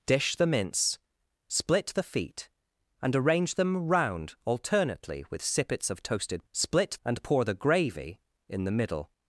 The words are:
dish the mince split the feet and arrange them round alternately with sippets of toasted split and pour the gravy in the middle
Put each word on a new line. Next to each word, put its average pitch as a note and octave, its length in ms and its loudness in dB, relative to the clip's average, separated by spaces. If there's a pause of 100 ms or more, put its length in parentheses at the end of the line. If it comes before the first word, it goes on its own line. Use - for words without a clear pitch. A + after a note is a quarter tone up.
dish C#3 300 2
the E3+ 120 2
mince A2+ 520 0 (480)
split - 480 0
the F#3+ 80 0
feet - 460 -6 (520)
and C3 140 0
arrange D#3+ 400 2
them F#3 320 0
round A2+ 480 0 (100)
alternately A#2+ 840 -2
with - 120 -8
sippets - 480 -2
of F#2+ 140 -6
toasted G2 480 -4
split - 400 0 (140)
and A#2+ 180 -2
pour C3 220 2
the G#2 100 0
gravy G#2+ 640 0 (280)
in F#2+ 160 -2
the F#2+ 60 0
middle G2+ 400 -2 (180)